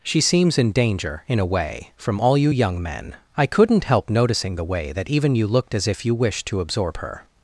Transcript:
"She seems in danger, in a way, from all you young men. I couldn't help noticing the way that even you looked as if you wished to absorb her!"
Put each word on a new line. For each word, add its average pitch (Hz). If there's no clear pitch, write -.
"She -
seems 175
in 117
danger, 95
in 120
a 95
way, 87
from 104
all 127
you 143
young 117
men. 76
I 147
couldn't 220
help 113
noticing 110
the 85
way 82
that 92
even 143
you 110
looked 113
as 104
if 101
you 117
wished 117
to 98
absorb 87
her!" -